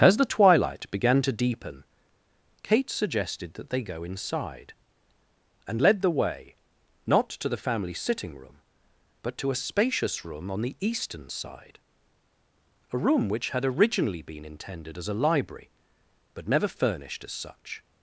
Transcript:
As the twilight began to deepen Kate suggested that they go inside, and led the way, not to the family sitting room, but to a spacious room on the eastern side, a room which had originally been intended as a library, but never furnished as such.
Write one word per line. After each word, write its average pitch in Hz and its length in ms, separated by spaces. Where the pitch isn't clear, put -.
As 185 160
the 269 80
twilight 160 640
began 123 320
to 135 100
deepen 104 520
Kate 262 260
suggested 104 640
that - 160
they 131 140
go 85 200
inside, 90 720
and 113 120
led 185 260
the 185 80
way, 92 440
not 175 260
to - 180
the 117 140
family 104 300
sitting 87 440
room, 65 220
but 120 160
to 135 120
a 123 60
spacious - 680
room 85 280
on 101 80
the 131 180
eastern 190 500
side, - 500
a 127 40
room 175 320
which 113 220
had 127 140
originally 131 580
been 78 220
intended 80 520
as 90 120
a 104 120
library, 147 480
but 80 140
never 156 220
furnished 80 560
as - 80
such. - 500